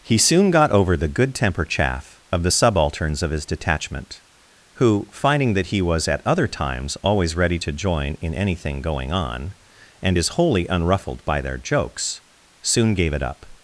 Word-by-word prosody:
He 115 - +1
soon 185 - +6
got 155 -3 +5
over 95 -3 +4
the 80 - -2
good 125 - 0
temper 100 - 0
chaff 65 0 -3
of 90 -2 -1
the 90 - +1
subalterns 75 -2 +2
of 85 -3 -2
his 75 -1 -4
detachment, - - -5 0.5
who, 110 -4 +2
finding 140 -5 +2
that 95 -3 0
he 100 0 -1
was 85 -3 0
at - - -2
other - - +2
times 65 +2 -5
always 95 -5 +1
ready 85 -1 +1
to 85 0 -5
join 75 -2 -3
in 80 -3 -5
anything 85 -8 -3
going 70 -4 -5
on, 80 -1 -4 0.5
and 90 -1 +1
is 85 -1 +3
wholly 160 - +1
unruffled 90 -7 -1
by 75 - -1
their 65 -1 -6
jokes, - - -3 0.4
soon 110 -3 +3
gave 85 -5 0
it 75 -2 -3
up. 65 - -8
85 Hz, 180 wpm, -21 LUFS, 75-100 Hz, 0.5 s, soon